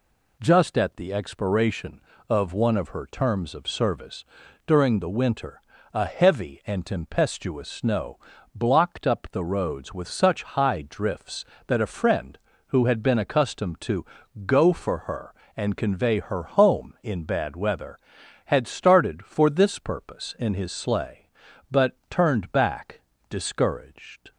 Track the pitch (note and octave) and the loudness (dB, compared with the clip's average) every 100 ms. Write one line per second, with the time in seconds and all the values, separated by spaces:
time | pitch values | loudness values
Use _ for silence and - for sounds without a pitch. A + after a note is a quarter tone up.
0 | _ _ _ _ A2+ F3 - B2+ F#2 - | _ _ _ _ 4 4 4 0 -2 -4
1 | F2+ G2+ G2 - F#2+ G#2 A2+ - - D#2+ | -4 -4 -6 -4 0 4 2 0 -12 -16
2 | _ - _ A2 F#2 F#2 A#2 A2 E2+ E2 | _ -20 _ 0 0 0 2 2 -2 -8
3 | C#2 - C3 G2+ E2+ D2+ - - A2+ D#2+ | -10 -2 0 0 -4 -8 -8 -2 -2 -2
4 | - - - - - _ - D3+ C3+ G#2+ | -10 -18 -20 -20 -20 _ 2 4 4 2
5 | F2+ G#2+ B2+ A2 - - _ - _ A2 | 0 0 0 -2 -8 -16 _ -20 _ -4
6 | G2+ - F#3 C#3 D#2 C#2 - G2 - F#2 | -4 4 4 4 -8 -10 -6 -6 -4 -6
7 | D#2 - D#3 - F#2+ D2 C#2+ - A#2 G2+ | -4 -2 -2 -2 -8 -8 -12 -4 -2 -2
8 | B1 - - - _ G#2+ A#2 C#3+ F3 - | -4 -14 -20 -20 _ -4 2 4 2 -2
9 | C#3 A#2 - G#2 F2 G2 F2 C#2 - F2+ | -2 -2 -4 -6 -2 -2 -2 -4 -10 -10
10 | F2 - F#3 E3+ - - C3+ B2 D2 - | -10 2 2 2 -6 0 0 -2 -8 -4
11 | G#2 - - - - - - A#2+ G#2+ - | -4 -4 -10 -14 -16 -20 -4 -2 -2 0
12 | A#3 C3 C2+ - _ _ _ C3 B2 A#2 | 0 0 -4 -20 _ _ _ 2 2 2
13 | A#2+ A#2+ G#2 D3+ C3+ - F#2+ E2 - F#2+ | 2 0 0 0 0 -2 -6 -6 -4 -4
14 | - - _ G#2 F#2+ C3 E3+ E3+ - E2 | -4 -20 _ -12 2 4 4 2 -4 -4
15 | - D2+ - _ _ - G#2 G2 A2 F#2+ | -4 -8 -10 _ _ -4 -4 -2 -2 0
16 | A#2+ G#2+ - F#2+ E2 - G#3 G#2+ D#2+ - | 0 0 -2 -6 -2 4 4 4 -6 -14
17 | - F#2 D#2+ F#2 D2+ E2 G#2 F2 C#2 - | -8 -2 0 0 -2 -2 -2 -2 -8 -16
18 | _ - - - - C#3+ B2 - F#3 F#3 | _ -20 -20 -20 0 0 0 0 6 6
19 | A#2 D#2 - - D3+ D3+ G3+ - - F2 | 4 -6 -10 2 2 4 2 0 -8 -8
20 | - - - - A2+ F#2+ F2+ - - G#2+ | -8 -14 -14 -4 -2 -2 -4 -6 -2 -2
21 | C2 - _ _ - - _ C3+ C3 _ | -4 -12 _ _ -20 -20 _ 2 2 _
22 | _ - E3+ B2 E2+ C#3 A2+ A#1+ - - | _ 0 2 2 0 0 0 -2 -14 -20
23 | _ _ _ G2+ - - A#2+ C2+ C#2+ - | _ _ _ -8 -8 0 0 0 -12 -20
24 | - - - | -20 -20 -20